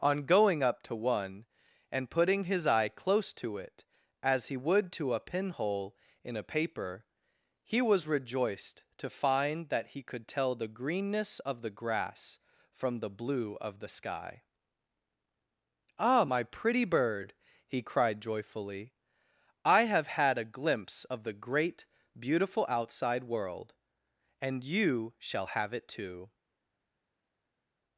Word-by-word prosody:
On 145 0 +3
going 180 -1 +6
up 125 -2 +2
to - - -6
one 105 -3 -2 0.5
and 130 -2 -2
putting 190 +5 +3
his 180 -2 +1
eye 110 -6 +5
close 195 - +2
to 110 -4 -5
it - - -13 0.4
as 130 -2 +4
he 135 - -4
would 180 +8 +3
to 135 -6 0
a - - +1
pinhole 105 - -3 0.3
in 120 - -7
a 105 - -4
paper, 115 - -3 0.6
he 235 +3 +1
was 205 -9 +4
rejoiced 130 -7 -1
to - - -5
find 145 +4 +1
that - - -1
he 140 - -11
could 120 -3 -10
tell 130 -2 0
the 115 -1 -4
greenness 195 - -1
of 135 -4 -5
the 115 - -4
grass 110 +2 -3 0.3
from 125 -2 -3
the 110 - -5
blue 120 0 -3
of 105 -2 -8
the - - -11
sky. - - -3 1.6
"Ah, 240 -1 +6
my 125 -5 +1
pretty 235 - +1
bird,' 110 - +1 0.3
he 130 -2 -2
cried 110 -2 +1
joyfully, 105 0 -6 0.7
"I - - +9
have 205 -10 +3
had 140 -4 +3
a 110 -1 -4
glimpse 130 - -1
of 125 -4 -7
the 110 -2 -5
great, 150 - -1 0.3
beautiful 170 - +1
outside 120 +1 0
world 115 -7 -5 0.7
and 130 -1 -3
you 130 - +1
shall - - -3
have - - -2
it - - -6
too.'' 90 +1 -8
130 Hz, 140 wpm, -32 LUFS, 110-165 Hz, 1.6 s, I